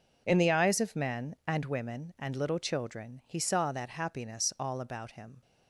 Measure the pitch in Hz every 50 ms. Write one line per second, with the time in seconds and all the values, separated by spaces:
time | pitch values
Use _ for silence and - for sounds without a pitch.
0 | _ _ _ _ _ - 180 180 175 170 160 160 175 196 196 - 226 - - 151
1 | 143 131 120 117 123 147 156 _ _ - 160 156 143 135 143 127 117 120 117 131
2 | 156 170 - - 139 135 131 131 143 147 160 170 - - 165 139 120 110 - 113
3 | 107 117 123 131 _ _ - 165 - - 190 180 165 147 131 131 123 120 - 160
4 | 165 165 - 135 120 110 110 113 - - - - 135 135 127 131 127 123 123 113
5 | 113 117 - - 107 117 131 127 _ _ _ _ _